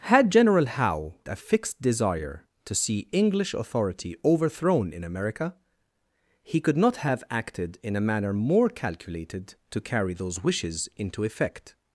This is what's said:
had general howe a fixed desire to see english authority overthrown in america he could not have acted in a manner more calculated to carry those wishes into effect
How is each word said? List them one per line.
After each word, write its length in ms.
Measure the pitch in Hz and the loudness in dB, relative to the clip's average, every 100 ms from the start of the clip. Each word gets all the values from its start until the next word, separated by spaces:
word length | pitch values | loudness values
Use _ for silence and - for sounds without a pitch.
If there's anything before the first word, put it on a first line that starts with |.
had 300 | - 254 233 | 6 6 8
general 340 | 220 233 190 | 6 6 6
howe 500 | 135 127 113 78 78 - - | 2 0 0 0 -6 -12 -10
a 80 | 120 | -10
fixed 440 | - 220 - - | -2 -2 -2 -2
desire 680 | 127 113 104 85 73 76 _ _ | -2 2 0 0 -6 -12 _ _
to 100 | - | -6
see 340 | 107 - 104 - | -4 -2 -2 -2
english 420 | 180 214 196 190 | 0 2 0 -2
authority 600 | - 110 120 101 90 87 82 | -4 -4 -2 -2 -4 -10 0
overthrown 680 | - 165 156 - 170 170 92 | 2 4 2 0 2 2 0
in 120 | 78 | -6
america 500 | 85 90 104 - 165 180 _ _ _ _ _ _ _ _ - | -8 -4 -4 -4 -6 -6 _ _ _ _ _ _ _ _ -4
he 120 | 165 | 0
could 160 | 156 151 | 2 4
not 220 | 233 240 | 2 2
have 260 | 147 127 - | -2 -2 -2
acted 480 | 117 - - 87 - | -6 -6 -6 -8 -6
in 140 | 107 101 | -4 0
a 40 | |
manner 320 | 107 107 101 | 0 0 -2
more 360 | 101 117 196 240 | -2 2 4 2
calculated 880 | 240 113 85 - 82 80 95 92 - _ | -2 -8 -6 -10 -10 -8 -10 -12 -20 _
to 80 | 117 | -8
carry 340 | - 120 95 | -4 -2 -2
those 300 | 90 92 87 | -4 -6 -2
wishes 440 | - 180 85 80 - - | -2 -2 -4 -6 -10 -8
into 280 | 98 - | -8 -4
effect 500 | 107 - 143 - - _ _ | -6 -2 -6 -6 -20 _ _